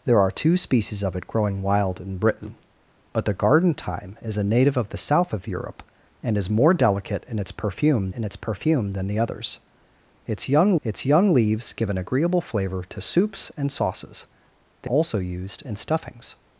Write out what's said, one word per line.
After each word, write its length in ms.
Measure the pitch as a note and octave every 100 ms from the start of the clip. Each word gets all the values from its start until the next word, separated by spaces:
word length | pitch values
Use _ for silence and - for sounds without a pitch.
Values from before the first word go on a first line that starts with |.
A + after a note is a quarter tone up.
There 160 | - A#2
are 120 | G2
two 260 | - D#3+ F3+
species 460 | - B2 - G2+
of 120 | G2
it 120 | F2+ -
growing 340 | A2+ G#2 G2
wild 400 | G2 G2+ G2 F#2
in 160 | F#2+ F#2+
Britain, 380 | G#2+ - - - _ _ _ _ _
but 120 | A2+
the 100 | G#2+
garden 400 | F#2 G#2 D3+ F3+
thyme 420 | D3+ - F2 F2+ G#2
is 160 | A2+
a 80 | G#2
native 320 | G2+ A#2 C3+
of 140 | C3+ G#2+
the 80 | -
south 340 | - D3+ F3+
of 160 | F#2+ G#2+
Europe, 360 | F2 - - - _ _ _
and 140 | B2+ G#2
is 120 | F#2
more 240 | G#2+ D3
delicate 500 | F#3 A#2+ G2 - G2 -
in 100 | A2
its 140 | F#2+
perfume 600 | - G#2+ - D3 B2+ F#2+
in 100 | G#2
its 140 | G#2+ -
perfume 580 | - G#2 D#3 D#3 G2+
than 160 | G2 F#2+
the 100 | G#2+
others. 420 | A#2 F2+ - - _ _ _ _ _ _ -
Its 220 | G#2+ -
young 280 | C#3+ G3+ F3
its 220 | A2+ -
young 280 | C3 D3+ G#3
leaves 400 | C#3+ G#2+ A2 -
give 180 | - G#2
an 80 | F#2+
agreeable 420 | F2+ C3 E3+ F3+
flavour 440 | - G#2 F#2+ F#2
to 180 | F2 -
soups 500 | - F3 G#3+ - - -
and 140 | C#3+
sauces; 560 | - F#2+ - - - - _ _ _ _ _
they 80 | -
also 320 | C3+ E3 G#2+
used 420 | F#2 F2+ F#2+ -
in 160 | C3 G#2
stuffings. 600 | - D#3+ - A#2 - - _